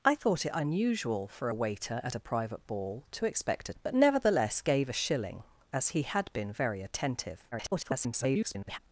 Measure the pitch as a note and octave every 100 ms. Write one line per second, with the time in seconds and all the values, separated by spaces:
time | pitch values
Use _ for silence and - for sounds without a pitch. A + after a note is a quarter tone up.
0 | C4+ D4 A#3 F3 D3+ E3 D3 E3+ A#3+ A3+
1 | A#2+ G#2+ G2+ - B2 A2+ A2+ G#2 - A#2+
2 | A#2+ A#2 - A#2 A2 A2+ - G#2 F#2+ A2
3 | - - A3+ - - - - - - C4
4 | C#4+ C#4 A3 E3+ G#2+ - - C#3 C3 -
5 | - C#3+ G2 F#2 - - _ C3+ C3 D#3+
6 | C#3 G3+ G3 A#2 G#2 G#2 B2+ G2+ F#2+ -
7 | C#3+ B2 - E2+ - A2+ - F#3 - C3+
8 | A#2+ A#2 C3 C3+ A2 G2 G2 - _